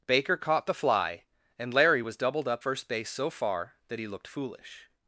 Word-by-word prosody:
Baker 135 Hz, +8 st, +4 dB
caught 155 Hz, -1 st, +1 dB
the -, -, 0 dB
fly, -, -, +1 dB, 0.3 s
and 120 Hz, +1 st, -7 dB
Larry 140 Hz, 0 st, +7 dB
was 115 Hz, -1 st, -7 dB
doubled 135 Hz, +5 st, -1 dB
up 120 Hz, 0 st, -2 dB
first 135 Hz, +1 st, -4 dB
base 110 Hz, -1 st, -3 dB
so -, -, -2 dB
far -, -, -4 dB
that 115 Hz, -, -7 dB
he 110 Hz, -1 st, -6 dB
looked 95 Hz, -2 st, -11 dB
foolish. 140 Hz, -3 st, -10 dB
125 Hz, 200 wpm, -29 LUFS, 115-145 Hz, 0.3 s, Larry